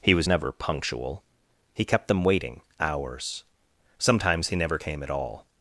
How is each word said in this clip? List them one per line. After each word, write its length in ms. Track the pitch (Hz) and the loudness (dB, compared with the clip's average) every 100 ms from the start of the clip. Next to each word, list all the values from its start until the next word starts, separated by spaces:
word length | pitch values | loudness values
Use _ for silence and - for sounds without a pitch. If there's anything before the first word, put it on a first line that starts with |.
He 120 | - | 6
was 120 | 87 82 | 4 4
never 280 | 87 69 | 2 0
punctual. 680 | - - 73 - 58 64 95 _ _ _ _ _ | -4 -4 -4 -4 -6 -6 -8 _ _ _ _ _
He 100 | - | -6
kept 240 | 107 110 - | 0 0 2
them 160 | 98 | 2
waiting 380 | 90 95 67 - _ _ | 4 2 -2 -14 _ _
hours. 640 | 78 73 67 69 - - _ _ _ _ _ _ | -2 -2 -6 -8 -10 -10 _ _ _ _ _ _
Sometimes 500 | - 117 87 82 80 | 2 4 2 0 0
he 80 | 92 | -2
never 220 | 82 | 0
came 260 | 80 - 73 | -2 -4 -8
at 100 | 69 | -4
all. 360 | 69 65 53 _ _ | -4 -4 -10 _ _